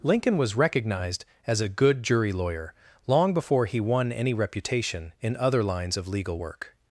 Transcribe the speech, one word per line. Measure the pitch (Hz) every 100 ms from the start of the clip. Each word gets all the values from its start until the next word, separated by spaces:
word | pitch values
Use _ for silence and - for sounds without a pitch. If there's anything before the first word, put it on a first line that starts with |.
Lincoln | 143 233 247 185
was | 120
recognized | 107 156 135 110 98 90 92 - _
as | - 110
a | 107
good | 98 139 135
jury | 113 120 107
lawyer | 92 87 82 80 _ - _
long | - 139 185
before | 170 - 135 113
he | 120
won | 104 123 123
any | 120 127
reputation | 110 104 104 - 120 110 87 82 _
in | 110 123
other | 127 127
lines | 101 90 90
of | 98 90
legal | 101 90 85
work. | 82 - - _ _